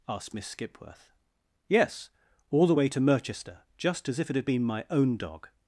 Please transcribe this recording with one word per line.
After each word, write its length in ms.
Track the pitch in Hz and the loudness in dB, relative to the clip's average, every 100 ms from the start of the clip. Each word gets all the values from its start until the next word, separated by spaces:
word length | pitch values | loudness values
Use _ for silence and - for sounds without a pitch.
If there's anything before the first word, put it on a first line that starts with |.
| - | -8
asked 280 | 101 - | -8 -8
Miss 140 | 107 - | -12 -12
Skipworth. 640 | - 117 - - - _ _ _ _ _ _ _ | -12 -12 -12 -20 -20 _ _ _ _ _ _ _
"Yes; 420 | 208 - - - _ _ _ _ | 2 2 -2 -18 _ _ _ _
all 160 | 143 175 | 4 6
the 80 | |
way 160 | 151 139 | 4 2
to 120 | 139 | 2
Merchester, 580 | 135 135 - 104 - 87 _ _ | 4 2 0 -12 -14 -18 _ _
just 320 | 170 175 - | -4 -2 -6
as 100 | 131 | -4
if 100 | 160 | -2
it 80 | 135 | -2
had 100 | |
been 200 | 127 123 | 0 0
my 200 | 117 110 - | 0 -2 -2
own 260 | 156 135 113 | 2 2 0
dog. 320 | 85 80 - _ | -6 -12 -20 _